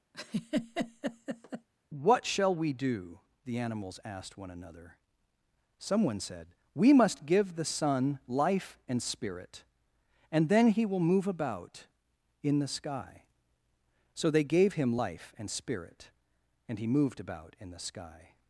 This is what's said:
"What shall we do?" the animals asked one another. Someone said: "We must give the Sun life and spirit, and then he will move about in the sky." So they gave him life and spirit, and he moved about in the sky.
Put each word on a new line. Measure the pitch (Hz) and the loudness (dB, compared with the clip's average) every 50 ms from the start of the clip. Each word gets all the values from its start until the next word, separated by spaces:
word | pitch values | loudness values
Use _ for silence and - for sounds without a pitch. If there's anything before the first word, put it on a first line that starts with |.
| _ _ _ - - - - 214 - _ - 262 - - _ 349 - - _ _ - 233 - _ _ - - - - - - 233 _ _ _ _ _ _ | _ _ _ -18 -14 -8 -8 -8 -6 _ -4 -4 -4 -4 _ -8 -8 -8 _ _ -10 -10 -10 _ _ -12 -12 -12 -12 -14 -14 -16 _ _ _ _ _ _
"What | 156 139 139 196 247 - - | -12 0 4 4 4 4 4
shall | - - - 196 190 185 | -4 0 2 2 2 2
we | 156 165 156 | 2 0 -2
do?" | 135 120 135 131 120 101 90 85 85 - _ _ _ _ _ | -2 -2 -2 -2 -2 -2 -6 -12 -16 -20 _ _ _ _ _
the | 131 117 120 | -8 -6 -4
animals | 120 113 113 107 98 92 92 - | -4 -4 -4 -6 -8 -10 -12 -12
asked | - 113 98 95 90 - - | -12 -10 -10 -10 -12 -14 -14
one | 101 98 90 | -14 -14 -12
another. | 90 87 90 87 82 85 85 85 - _ _ _ _ _ _ _ _ _ _ _ _ _ _ _ _ | -12 -14 -14 -16 -18 -18 -20 -20 -20 _ _ _ _ _ _ _ _ _ _ _ _ _ _ _ _
Someone | _ - - 190 220 214 143 104 98 | _ -4 0 2 2 2 2 0 -4
said: | - - 90 85 82 82 _ _ _ _ | -6 -10 -12 -14 -16 -20 _ _ _ _
"We | _ 135 196 269 | _ 4 6 8
must | 294 262 226 180 - - 156 | 8 8 8 6 2 -6 0
give | 143 175 202 208 185 165 | 2 2 2 2 0 -4
the | 165 156 | -6 -6
Sun | - - - 160 147 139 127 127 143 143 135 _ | -4 -4 0 0 2 2 2 2 0 0 -2 _
life | - 123 135 147 175 196 185 - - - _ _ - | -4 0 0 2 2 2 0 -2 -6 -20 _ _ -4
and | 127 120 | -4 -4
spirit, | - - - _ 127 101 90 90 92 _ - - _ _ _ _ _ _ _ _ _ _ _ _ _ _ | -2 -4 -8 _ -6 -8 -8 -8 -14 _ -20 -20 _ _ _ _ _ _ _ _ _ _ _ _ _ _
and | 160 156 165 147 | 0 2 4 6
then | 202 220 233 233 | 6 6 6 6
he | 196 226 226 | 6 4 0
will | 202 190 185 | 0 0 2
move | 170 160 185 196 170 | 4 4 4 4 2
about | 202 190 160 151 131 107 90 90 - - - - _ _ _ _ _ _ _ _ _ _ _ | 0 -4 -2 -4 -4 -4 -6 -10 -14 -18 -20 -20 _ _ _ _ _ _ _ _ _ _ _
in | - 147 143 143 | 0 0 2 2
the | 143 | 0
sky." | 135 - - - 156 139 127 98 - - - _ _ _ _ _ _ _ _ _ _ _ _ _ _ _ _ _ _ _ | -2 -6 -8 -8 -8 -8 -8 -10 -12 -20 -20 _ _ _ _ _ _ _ _ _ _ _ _ _ _ _ _ _ _ _
So | - - 165 | -2 0 4
they | 147 156 | 4 4
gave | 151 131 156 175 190 208 | 2 4 4 4 4 4
him | - 165 139 120 117 | 4 0 0 0 0
life | 117 117 95 80 - - - - | 0 -2 -4 -6 -10 -16 -20 -14
and | - 104 98 | -12 -10 -8
spirit, | - - - - 127 90 85 - - _ - - _ _ _ _ _ _ _ _ _ _ _ - | -8 -8 -6 -6 -6 -6 -6 -12 -18 _ -20 -20 _ _ _ _ _ _ _ _ _ _ _ -10
and | 117 101 | -8 -6
he | 113 | -2
moved | 113 127 147 147 127 - - | 0 2 2 2 0 -2 -8
about | 95 92 90 80 80 - - _ | -10 -10 -10 -12 -12 -18 -18 _
in | 104 90 | -14 -14
the | 87 85 | -14 -12
sky. | - - - 107 87 82 80 82 85 _ _ _ _ | -12 -12 -12 -12 -14 -14 -18 -20 -20 _ _ _ _